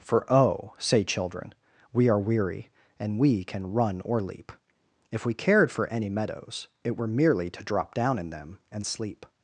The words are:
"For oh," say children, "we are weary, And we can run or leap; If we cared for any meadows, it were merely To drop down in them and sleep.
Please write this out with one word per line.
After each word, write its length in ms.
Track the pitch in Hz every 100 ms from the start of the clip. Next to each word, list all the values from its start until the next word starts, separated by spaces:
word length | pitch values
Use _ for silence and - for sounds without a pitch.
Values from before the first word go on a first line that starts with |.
"For 300 | - 113 -
oh," 420 | 131 123 - - -
say 260 | - 117
children, 500 | 98 - 90 90 - - _ _ _
"we 160 | 120 123
are 100 | 104
weary, 500 | 101 113 92 92 - _ _ _
And 200 | 107 104
we 240 | 143 107
can 280 | 90 98 95
run 300 | 110 113 92
or 200 | - 117
leap; 300 | 95 - - - _ _ _ _ _
If 140 | 113
we 80 | 120
cared 380 | 113 - 214 156
for 160 | - 104
any 220 | 113 104
meadows, 580 | 101 107 - - - - _
it 140 | 120 113
were 100 | 113
merely 420 | 117 160 104 87
To 120 | -
drop 300 | 104 101 -
down 260 | - 123 117
in 100 | 85
them 300 | 80 76 95 _
and 140 | 107 101
sleep. 400 | - 107 - - _